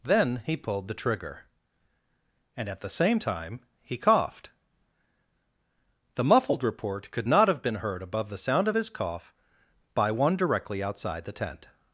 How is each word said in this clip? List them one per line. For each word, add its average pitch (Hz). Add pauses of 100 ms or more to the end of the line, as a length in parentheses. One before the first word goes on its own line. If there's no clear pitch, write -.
Then 131
he 160
pulled 101
the 107
trigger, 101 (1120)
and 110
at -
the 98
same 214
time 90 (200)
he -
coughed. - (1700)
The 123
muffled 143
report 101
could 113
not 196
have 147
been 113
heard 95
above 104
the 101
sound 165
of 107
his 110
cough 85 (600)
by 107
one 143
directly 107
outside 95
the 104
tent. 78 (260)